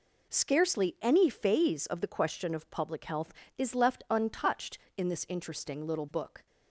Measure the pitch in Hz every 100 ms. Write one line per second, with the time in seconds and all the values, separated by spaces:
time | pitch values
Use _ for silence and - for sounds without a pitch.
0 | _ _ _ - - 294 359 - 185 -
1 | 233 330 330 - 202 240 330 151 - 175
2 | 185 - 156 - 170 160 - - 151 151
3 | - 156 165 - - - 254 247 240 -
4 | - 226 226 - - - - - _ -
5 | 180 170 - 180 - 156 - 139 156 156
6 | 147 160 - - _ _ _